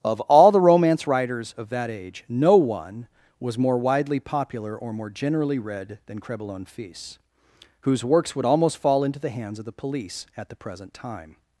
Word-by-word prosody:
Of 110 -1 -3
all 155 +8 +9
the 200 -2 +4
romance 170 -2 +5
writers 125 -5 -3
of 115 -2 -12
that 120 -1 -6
age, 90 -4 -14
no 155 +12 +5
one 115 - -3 0.3
was 120 -1 -7
more 130 -1 +1
widely 140 +3 -1
popular 125 -8 -7
or 115 0 -11
more 110 -1 -10
generally 145 +5 -3
read 105 -2 -11
than 105 +1 -13
Crebillon 100 -5 -11
fils, 80 -3 -15 0.6
whose 130 -4 -1
works 155 +6 +1
would 135 -2 -4
almost 155 +5 +2
fall 140 -1 +1
into 140 +1 -5
the 155 +1 -6
hands 110 -5 -11
of 110 - -14
the 115 - -12
police 135 -11 -9
at - - -14
the - - -17
present - - -16
time. 80 -1 -14
125 Hz, 185 wpm, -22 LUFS, 105-145 Hz, 0.6 s, all